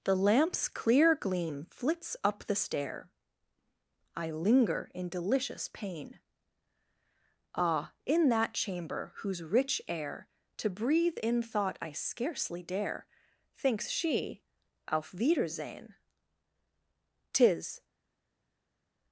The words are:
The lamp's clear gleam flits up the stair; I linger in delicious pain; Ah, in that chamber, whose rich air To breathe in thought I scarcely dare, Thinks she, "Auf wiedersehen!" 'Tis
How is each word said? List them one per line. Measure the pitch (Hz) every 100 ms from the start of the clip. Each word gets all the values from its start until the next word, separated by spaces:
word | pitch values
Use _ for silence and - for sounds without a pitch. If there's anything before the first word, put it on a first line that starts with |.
The | -
lamp's | 190 196 233 320 - -
clear | - - 262 330
gleam | 311 196 180 165 143
flits | 147 - 247 349 - -
up | 202 208
the | -
stair; | 196 - 151 139 - - _ _ _ _ _ _ _ _ _ _
I | - 165
linger | 156 180 262 208 110 -
in | 180 180
delicious | 180 175 262 - - -
pain; | - 202 165 - - _ _ _ _ _ _ _ _ _ _ _ _ _
Ah, | - 175 160 160 _
in | - 330 302
that | 226 -
chamber, | - - 180 170 147 170 -
whose | 202 180
rich | 160 214 277 - -
air | 170 147 139 - _ _ -
To | 208
breathe | 185 240 320 339 330
in | 226 240
thought | 233 208 196 -
I | 156
scarcely | 147 - - 262 277 - 180
dare, | 175 185 185 - - _ _ _ _
Thinks | _ 269 220 -
she, | - 320 240 - - _ _ _ _ -
"Auf | 156 -
wiedersehen!" | 180 254 330 165 - 135 - - - _ _ _ _ _ _ _ _ _ _ _ _ _
'Tis | - 233 165 - - _ _ _ _ _ _ _ _ _ _ _ _ _